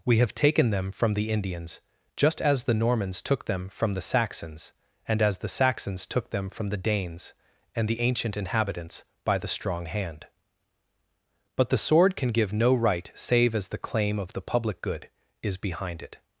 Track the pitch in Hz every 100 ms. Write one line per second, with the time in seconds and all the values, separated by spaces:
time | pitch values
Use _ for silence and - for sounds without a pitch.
0 | - 113 117 - 147 151 123 98 95 -
1 | 113 104 110 107 95 87 82 - _ _
2 | _ - 151 - 147 135 - 110 113 120
3 | 95 92 - 139 - 95 92 - 107 95
4 | - 123 113 - 82 78 - _ _ _
5 | - 110 107 95 104 - 131 127 - 95
6 | - 123 - 101 98 - 104 98 107 107
7 | 90 85 - _ _ _ _ - 107 113
8 | 123 127 113 104 95 113 104 87 82 -
9 | - _ - 98 92 - 104 87 82 101
10 | 90 78 - _ _ _ _ _ _ _
11 | _ _ _ _ _ - 127 127 - 156
12 | 190 - 123 113 104 104 120 127 113 90
13 | - - - 120 120 110 - - - 113
14 | 104 104 92 98 - 120 113 98 98 80
15 | - _ _ _ 107 90 98 82 92 85
16 | 80 - _ _